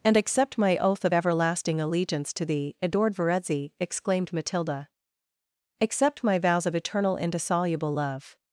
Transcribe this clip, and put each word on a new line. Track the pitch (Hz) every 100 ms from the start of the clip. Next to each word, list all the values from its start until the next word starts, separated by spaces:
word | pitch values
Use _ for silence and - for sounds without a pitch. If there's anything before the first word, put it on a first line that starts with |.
"And | 220 214
accept | 208 - 269 -
my | 202 180
oath | 190 196
of | 180
everlasting | 175 175 165 165 175 - 160
allegiance | 156 170 180 151 147
to | -
thee, | 160 147 143 -
adored | 175 196 220
Verezzi," | 185 170 185 180 147 143 _
exclaimed | 175 - - 185 180
Matilda: | 170 - 180 165 139 143 _ _ _ _ _ _ _ _ _
"accept | 220 - 277 285
my | 226 185
vows | 180 175
of | 170
eternal, | 165 - 208 196 185
indissoluble | 170 170 - 175 180 160 156
love." | 147 143 135 - - _